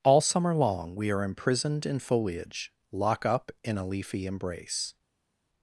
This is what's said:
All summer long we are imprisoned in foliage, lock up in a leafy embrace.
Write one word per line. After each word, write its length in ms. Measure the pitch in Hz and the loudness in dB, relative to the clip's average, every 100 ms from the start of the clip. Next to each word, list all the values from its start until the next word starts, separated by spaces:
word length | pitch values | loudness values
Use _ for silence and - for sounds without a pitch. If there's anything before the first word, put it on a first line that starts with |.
All 160 | 135 139 | 8 6
summer 360 | - 185 175 | 6 0 0
long 400 | 160 123 92 85 | 2 2 0 -6
we 160 | 95 104 | -4 0
are 120 | 101 | 0
imprisoned 640 | 101 92 - 127 151 151 | -2 -2 0 2 0 -2
in 140 | 147 135 | -2 -4
foliage, 720 | - 120 104 85 82 - - _ _ | 2 2 2 -4 -8 -10 -12 _ _
lock 320 | 95 104 107 | -2 0 2
up 280 | 110 123 - - | 2 0 -2 -10
in 140 | 117 104 | -6 -4
a 80 | |
leafy 400 | 95 98 95 101 | -4 -6 -4 -6
embrace. 720 | 95 95 92 85 - - - - _ _ _ _ _ _ | -6 -6 -6 -8 -8 -6 -8 -12 _ _ _ _ _ _